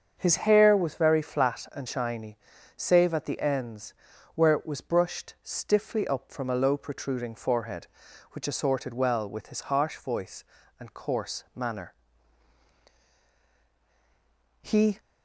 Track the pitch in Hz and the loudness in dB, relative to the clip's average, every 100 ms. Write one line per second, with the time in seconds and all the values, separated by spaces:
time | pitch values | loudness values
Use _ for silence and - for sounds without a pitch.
0 | _ _ 180 - 214 214 214 202 165 - | _ _ 0 0 4 6 8 6 0 2
1 | 160 160 151 - 127 - - - 127 135 | 2 2 0 0 0 -2 -12 -10 -8 -4
2 | 120 117 110 107 _ - - - - 175 | -4 -6 -10 -16 _ -20 -20 -14 4 4
3 | 175 160 - - 147 139 120 107 - _ | 6 0 -4 -4 -2 -2 -4 -12 -16 _
4 | - - - - 160 151 - 143 - 170 | -20 -20 -14 2 4 4 0 -8 0 2
5 | 175 - - - - - - 208 - 220 | 2 -4 -14 -20 -12 -12 0 0 0 -4
6 | 190 135 _ - 131 127 135 143 - 139 | -2 -4 _ -8 -2 0 2 0 -4 -8
7 | - 127 117 110 - 120 110 90 - _ | -4 -4 -6 -6 -2 -2 -2 -10 -10 _
8 | - - - 147 147 - 139 131 127 117 | -20 -20 -16 -10 -8 -2 -2 -2 -4 -2
9 | 127 117 104 107 - - - 139 151 - | 0 0 -4 -8 -10 -14 -2 -2 -2 -4
10 | - 117 92 - _ _ _ _ 117 - | -6 -6 -6 -14 _ _ _ _ -18 -12
11 | - 123 98 - - - 123 107 87 _ | -4 -4 -4 -12 -14 -8 -6 -6 -12 _
12 | _ _ _ _ _ _ _ _ _ _ | _ _ _ _ _ _ _ _ _ _
13 | _ _ _ _ _ _ _ _ _ _ | _ _ _ _ _ _ _ _ _ _
14 | _ _ _ _ _ _ - 214 214 196 | _ _ _ _ _ _ 0 2 2 0
15 | _ _ | _ _